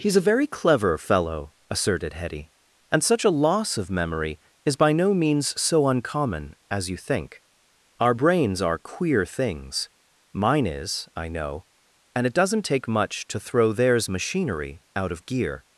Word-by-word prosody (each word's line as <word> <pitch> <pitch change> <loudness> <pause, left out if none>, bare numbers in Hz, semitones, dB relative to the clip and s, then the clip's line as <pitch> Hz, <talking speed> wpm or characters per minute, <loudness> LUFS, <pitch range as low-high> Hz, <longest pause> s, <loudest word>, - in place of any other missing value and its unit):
"He's 205 -1 +3
a - - +7
very 270 +7 +3
clever 155 - +3
fellow," 80 -6 -1 0.2
asserted - - -1
Hetty, 75 +1 -10 0.4
"and 155 -1 +4
such 230 +7 +4
a 220 - +6 0.2
loss 210 - +1
of 100 -3 -5
memory 80 -4 -3 0.3
is 150 - +2
by 150 +2 +5
no 180 +6 +3
means 150 -6 +1
so 155 -5 +4
uncommon 125 - -2
as 100 -2 -3
you 90 - -6
think. - - -5 0.6
Our 120 +1 +4
brains 140 - +2
are 85 -3 0
queer 165 -6 0
things 80 - -4 0.4
mine 120 +6 +2
is, 70 -6 -5
I 80 - -7
know 75 -3 -7 0.5
and 125 - +2
it 125 - -4
doesn't 195 +4 +3
take 135 -7 -1
much 105 -5 -1
to - - -5
throw 115 -2 +2
theirs 120 -1 +3
machinery 90 - -3
out 95 -2 -3
of 90 0 -9
gear. 125 -2 -4
120 Hz, 165 wpm, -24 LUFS, -, 0.6 s, a